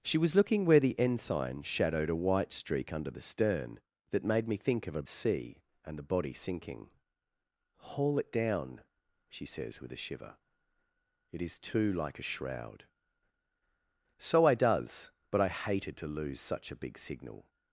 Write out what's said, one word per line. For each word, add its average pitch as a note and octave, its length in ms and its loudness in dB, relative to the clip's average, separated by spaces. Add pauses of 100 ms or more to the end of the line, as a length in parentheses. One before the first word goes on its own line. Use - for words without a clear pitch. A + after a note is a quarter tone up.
She - 140 0
was D#3+ 180 2
looking G3+ 300 4
where D#3+ 140 10
the C3+ 200 2
ensign D#2+ 640 0
shadowed D#2+ 480 2
a E2 60 2
white F#2+ 360 2
streak - 400 -2
under D#2 200 -4
the - 100 -10
stern D2+ 580 0 (300)
that - 140 0
made A2 240 2
me G#2+ 100 0
think A#2+ 300 -2
of D#2 80 -8
a D2+ 120 -2
sea C2+ 540 -2 (220)
and D#2 140 -10
the D2 60 -12
body D#2 280 0
sinking." C#2 580 -6 (880)
'Haul C#3+ 420 -2
it - 120 -6
down!' F#2 500 0 (480)
she - 160 -10
says, A#1 340 -6
with A#1+ 120 -12
a B1 80 -10
shiver.' - 380 -10 (960)
It E2 100 -6
is E2+ 160 -2
too G#2+ 340 0
like D#2 280 -4
a - 100 -6
shroud!'" A#1 540 -8 (1400)
So E3 260 6
I C#3 80 8
does, A2 560 2 (200)
but G2+ 100 4
I F#2+ 80 4
hated G2 480 -4
to E2+ 100 -6
lose D2+ 340 -4
such - 300 -2
a - 120 -12
big C2 160 -10
signal. A1+ 500 -8 (240)